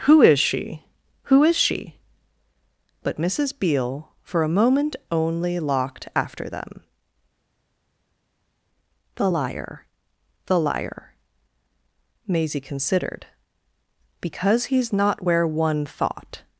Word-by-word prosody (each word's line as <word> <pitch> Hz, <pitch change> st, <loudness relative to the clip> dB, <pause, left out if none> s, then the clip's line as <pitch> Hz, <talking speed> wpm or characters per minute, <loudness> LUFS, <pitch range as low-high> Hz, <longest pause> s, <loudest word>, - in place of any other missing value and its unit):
"Who 300 Hz, -1 st, +9 dB
is 145 Hz, -3 st, +9 dB
she 155 Hz, +2 st, -1 dB, 0.4 s
who 275 Hz, +1 st, +7 dB
is 330 Hz, +2 st, +5 dB
she?" 330 Hz, -, 0 dB, 1.1 s
But -, -, -3 dB
Missus 260 Hz, -, 0 dB
Beale 145 Hz, -, -2 dB
for 170 Hz, -3 st, -1 dB
a 160 Hz, +3 st, 0 dB
moment 265 Hz, +6 st, +3 dB, 0.2 s
only 165 Hz, +2 st, -1 dB
locked 135 Hz, -4 st, -2 dB
after -, -, -3 dB
them. -, -, -11 dB, 2.3 s
"The -, -, +1 dB
liar -, -, -4 dB, 0.6 s
the 185 Hz, -, +3 dB
liar!" 155 Hz, -3 st, -3 dB, 1.1 s
Maisie 160 Hz, -5 st, -1 dB
considered. 140 Hz, +6 st, -3 dB, 0.9 s
"Because 200 Hz, +8 st, 0 dB
he's 255 Hz, -4 st, 0 dB
not 200 Hz, -2 st, +1 dB
where 170 Hz, -1 st, +3 dB
one 155 Hz, -1 st, 0 dB
thought?" -, -, -6 dB
170 Hz, 100 wpm, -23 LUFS, 155-230 Hz, 2.3 s, Who